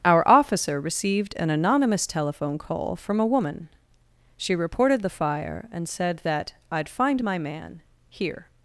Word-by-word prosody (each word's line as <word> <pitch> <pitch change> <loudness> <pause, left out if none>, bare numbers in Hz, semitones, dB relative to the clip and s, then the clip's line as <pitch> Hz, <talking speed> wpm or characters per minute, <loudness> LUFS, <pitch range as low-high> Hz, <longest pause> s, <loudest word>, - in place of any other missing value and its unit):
"Our 170 -2 +6
officer 220 - +6
received 200 +6 -1
an 165 - -2
anonymous 205 - +3
telephone 145 -1 -3
call - - -5
from 205 +4 -3
a 220 - +4
woman. 225 - -1 0.7
She 185 - 0
reported 245 +10 +2
the 190 - -2
fire 150 +6 -4
and 170 -1 -6
said 175 -3 -3
that 155 -3 -3 0.2
I'd 155 -2 -3
find 260 0 +1
my 195 -5 -1
man 155 +1 -9 0.3
here." - - -6
175 Hz, 155 wpm, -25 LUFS, 155-220 Hz, 0.7 s, Our